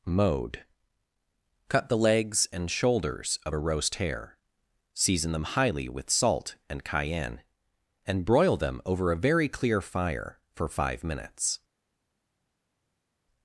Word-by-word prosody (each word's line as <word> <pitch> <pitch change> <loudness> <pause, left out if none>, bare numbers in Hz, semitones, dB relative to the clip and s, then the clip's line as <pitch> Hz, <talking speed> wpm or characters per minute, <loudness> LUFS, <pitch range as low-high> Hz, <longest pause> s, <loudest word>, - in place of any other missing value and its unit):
Mode. 95 +2 0 1.1
Cut - - +2
the 120 -3 +2
legs 110 -1 +4
and 85 -1 -5
shoulders 120 -3 +1
of 75 - -5
a 75 - -2
roast 75 -1 0
hare, - - -5 0.6
season 85 -4 +2
them 80 -1 -3
highly 70 -3 0
with 65 +2 -11
salt - - +3
and 70 -1 -9
cayenne, 75 -4 -3 0.7
and 95 -2 -1
broil - - +5
them 65 -3 -4
over 90 -1 0
a 85 - +1
very 150 - +3
clear 115 -6 0
fire 90 -3 -5 0.2
for - - -3
five - - -3
minutes. 80 -6 -2
85 Hz, 125 wpm, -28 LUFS, 75-105 Hz, 1.1 s, broil